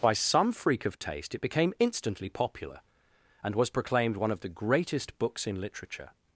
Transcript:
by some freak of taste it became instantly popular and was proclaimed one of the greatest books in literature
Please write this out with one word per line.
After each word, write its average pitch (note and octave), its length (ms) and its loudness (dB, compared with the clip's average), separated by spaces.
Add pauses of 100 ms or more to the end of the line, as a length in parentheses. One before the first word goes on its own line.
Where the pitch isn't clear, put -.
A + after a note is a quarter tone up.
by A2+ 120 8
some F3+ 380 4
freak - 340 0
of G2+ 120 -2
taste - 380 -6
it - 60 -6
became D#3+ 380 0
instantly A#2+ 480 0
popular - 520 -6 (640)
and G#2 100 -2
was A#2 160 2
proclaimed A#2 480 0
one A2 140 0
of G2 80 -2
the G2 100 -8
greatest B2+ 720 -2
books - 260 -2
in G2 160 -4
literature - 480 -12 (260)